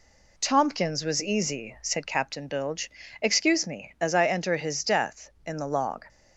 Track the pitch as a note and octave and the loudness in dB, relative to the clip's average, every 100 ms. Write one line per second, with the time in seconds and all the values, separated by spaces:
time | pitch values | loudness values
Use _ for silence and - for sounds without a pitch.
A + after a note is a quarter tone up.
0 | _ _ _ _ - C4+ D4 - E3+ D3+ | _ _ _ _ 2 4 4 2 0 0
1 | D#3 D3 E3+ G#3+ D#3 C#3 A2 - - E3 | -2 -2 0 0 0 -4 -8 -10 -4 -4
2 | - C3+ C3+ - C#3+ C#3+ C#3 E3 - - | 0 -2 -2 -6 -6 -4 -2 -4 -8 -10
3 | - - G#3+ - D#4 E4 G3 B2 - _ | -20 -2 2 4 4 2 0 -8 -14 _
4 | E3 F3 E3+ F3+ F3 E3 D#3 C#3+ - F#3+ | 2 4 4 2 0 -2 -2 -4 2 2
5 | G#2 - - _ - D#3+ C#3+ C#3+ B2 - | 2 -6 -20 _ -10 -6 -2 0 -2 -6
6 | - _ _ | -14 _ _